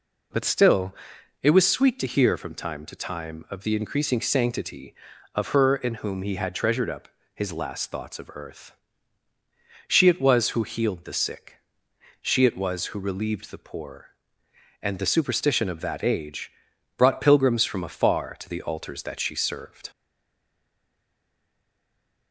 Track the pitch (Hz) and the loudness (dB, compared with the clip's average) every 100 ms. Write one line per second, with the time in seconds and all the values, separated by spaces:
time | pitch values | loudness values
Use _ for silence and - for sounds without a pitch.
0 | _ _ _ 120 - - 196 101 95 - | _ _ _ -4 -4 4 6 6 0 -8
1 | - - _ _ 143 175 180 - 262 - | -20 -20 _ _ 6 6 4 4 2 2
2 | - - 120 87 87 80 87 76 76 - | -2 4 4 2 -6 -8 -8 -8 -12 -12
3 | - 87 82 80 - 95 110 107 107 143 | -8 -6 -6 -10 -10 -6 -2 -2 0 -2
4 | 147 120 - 135 120 120 92 71 67 _ | 0 -2 0 0 0 -2 -8 -12 -16 _
5 | - - _ - 101 143 135 135 127 117 | -20 -20 _ -6 0 2 4 2 -2 -4
6 | 104 95 98 92 92 87 110 117 95 73 | -4 -4 -4 -2 -4 -2 -2 0 -4 -6
7 | - _ _ - 101 80 71 67 - 71 | -12 _ _ -8 -6 -4 -6 -6 -8 -8
8 | 65 - 69 76 71 - - _ _ _ | -10 -12 -12 -12 -14 -16 -20 _ _ _
9 | _ _ _ _ _ _ _ - _ - | _ _ _ _ _ _ _ -20 _ 4
10 | 180 175 135 123 - 117 107 - 110 90 | 4 6 4 4 4 -2 -2 -2 -2 -2
11 | 85 - - 73 - - _ _ _ _ | -8 -6 -6 -8 -16 -20 _ _ _ _
12 | - _ - - 127 92 95 90 - 104 | -20 _ -2 4 4 4 -4 -2 -6 -4
13 | 98 95 107 101 - 95 - 85 73 69 | -4 -2 -2 -4 -6 -16 -10 -10 -10 -14
14 | - _ _ _ _ _ _ _ 101 95 | -20 _ _ _ _ _ _ _ -6 -2
15 | 95 165 135 - 147 - 98 82 85 76 | 0 0 0 0 0 0 -2 -2 -6 -2
16 | 117 101 76 - - _ _ _ _ - | -2 -2 -4 -12 -14 _ _ _ _ 4
17 | 127 - 147 143 135 117 - 98 87 - | 4 6 6 6 6 2 -2 -2 -6 0
18 | 113 82 67 - - 87 - 80 - 69 | 2 2 -2 -12 -8 -6 -4 -6 -8 -10
19 | - - - - - 69 67 - - _ | -10 -8 -8 -4 -6 -6 -12 -18 -20 _
20 | _ _ _ _ _ _ _ _ _ _ | _ _ _ _ _ _ _ _ _ _
21 | _ _ _ _ _ _ _ _ _ _ | _ _ _ _ _ _ _ _ _ _
22 | _ _ _ | _ _ _